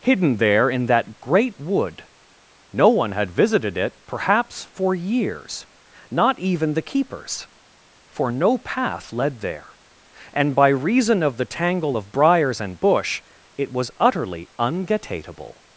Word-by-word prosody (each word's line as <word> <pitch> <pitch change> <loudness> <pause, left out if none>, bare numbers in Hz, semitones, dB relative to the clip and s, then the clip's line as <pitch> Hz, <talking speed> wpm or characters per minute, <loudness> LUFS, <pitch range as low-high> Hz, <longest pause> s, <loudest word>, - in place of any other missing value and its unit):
Hidden 180 - +3
there 105 +3 +5
in 125 -2 -1
that 115 -2 +1
great 200 - +2
wood, 175 +8 -3 0.7
no - - +7
one 105 - +2
had 105 -1 -2
visited 85 - +1
it - - -4
perhaps 225 +5 0
for 190 -1 -2
years, 200 +8 -4 0.4
not 265 - +2
even 170 -4 -1
the 160 - -1
keepers, 275 - -5 0.6
for 125 - -3
no 175 - +2
path 255 - -5
led 125 0 -3
there, - - -8 0.5
and 145 -1 +1
by 140 0 +7
reason 205 - +2
of 145 -5 +1
the 125 0 -2
tangle 170 -7 -1
of 105 -2 -6
briars 145 -5 +4
and 90 -5 -8
bush - - +1 0.3
it 140 -2 -4
was 125 -1 -2
utterly 90 - 0
ungetatable. 185 - -4
150 Hz, 140 wpm, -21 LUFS, 120-190 Hz, 0.7 s, no